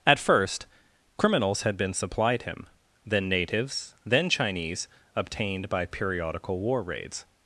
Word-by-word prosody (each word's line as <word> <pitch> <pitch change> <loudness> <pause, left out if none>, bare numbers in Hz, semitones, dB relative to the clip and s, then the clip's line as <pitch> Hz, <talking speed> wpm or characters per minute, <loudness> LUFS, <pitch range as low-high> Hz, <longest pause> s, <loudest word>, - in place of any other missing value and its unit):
At - - +9
first - - +3 0.5
criminals 190 - +3
had 110 -3 0
been 95 -1 -1
supplied 115 +5 +1
him, - - -9 0.4
then 100 -3 +1
natives, 105 +8 0
then 125 +11 +4
Chinese, 90 - 0 0.3
obtained 100 -2 -3
by 90 -2 0
periodical 90 -1 -4
war 125 +5 0
raids. 90 -4 -8
100 Hz, 130 wpm, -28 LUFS, 90-115 Hz, 0.5 s, At